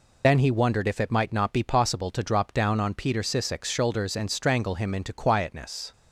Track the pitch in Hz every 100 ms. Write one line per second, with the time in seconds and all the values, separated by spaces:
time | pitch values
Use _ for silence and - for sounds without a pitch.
0 | _ _ 131 139 135 113 120 110 101 -
1 | 107 113 110 110 101 123 113 127 117 92
2 | 92 - 104 107 101 - 107 107 101 101
3 | 139 113 101 131 - 90 - - 120 110
4 | 98 107 104 - 147 127 98 90 104 95
5 | 90 - 131 110 85 80 - - - _
6 | _